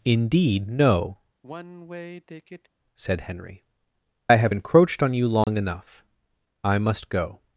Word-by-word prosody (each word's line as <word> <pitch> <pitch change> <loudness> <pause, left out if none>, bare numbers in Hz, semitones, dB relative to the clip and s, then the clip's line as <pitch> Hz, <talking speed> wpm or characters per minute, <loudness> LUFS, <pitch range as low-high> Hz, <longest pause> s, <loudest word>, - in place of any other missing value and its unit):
"Indeed, 115 - +1
no," 110 -6 +1 1.8
said - - -5
Henry. 95 +1 -15 0.6
"I 120 - +8
have 110 -2 +1
encroached 165 - +3
on 135 -3 +1
you 125 -1 -1
long 110 -1 0
enough. 95 -3 -8 0.6
I 100 +1 +1
must 110 0 -3
go." - - -6
110 Hz, 110 wpm, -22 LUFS, 100-125 Hz, 1.8 s, I